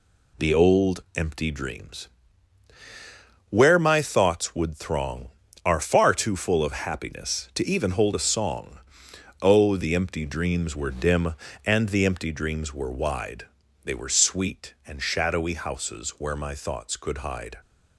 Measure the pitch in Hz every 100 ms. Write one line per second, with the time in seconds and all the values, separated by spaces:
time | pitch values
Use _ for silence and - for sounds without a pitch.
0 | _ _ _ - 78 76 90 95 95 90
1 | - - 80 - 80 71 67 50 50 -
2 | - _ _ _ _ _ _ - - -
3 | - - _ _ _ 101 143 175 156 156
4 | 143 117 92 85 - - 82 78 - 76
5 | 67 62 62 _ _ - - 82 - 180
6 | 185 107 113 92 - 85 73 - 90 76
7 | - - - - - - 175 190 101 90
8 | 104 95 - - 101 58 50 - _ -
9 | - - - _ 95 104 104 98 80 87
10 | 92 85 73 71 87 87 82 71 69 64
11 | 82 87 82 80 - - - 107 107 101
12 | 95 90 87 73 78 78 76 71 65 64
13 | 76 65 53 60 - _ _ _ - 62
14 | - - - 92 95 - - _ - 71
15 | - - 82 85 82 85 80 64 - 53
16 | - - 73 73 71 71 - 64 57 -
17 | - 71 73 62 58 - _ _ _